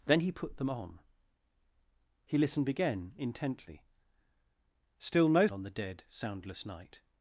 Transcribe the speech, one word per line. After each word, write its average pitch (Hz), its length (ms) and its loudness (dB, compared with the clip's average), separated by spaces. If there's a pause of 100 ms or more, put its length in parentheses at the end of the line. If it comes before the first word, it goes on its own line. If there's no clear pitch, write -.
Then 156 160 6
he 180 100 0
put - 260 -8
them 135 120 -2
on. 90 300 -8 (1300)
He 151 120 0
listened 143 320 2
again 113 480 -2
intently. 123 680 -6 (1120)
Still 165 300 4
no 175 220 8
on 98 120 -6
the 98 80 -8
dead, 95 380 -6
soundless 98 560 -8
night. 87 360 -14 (200)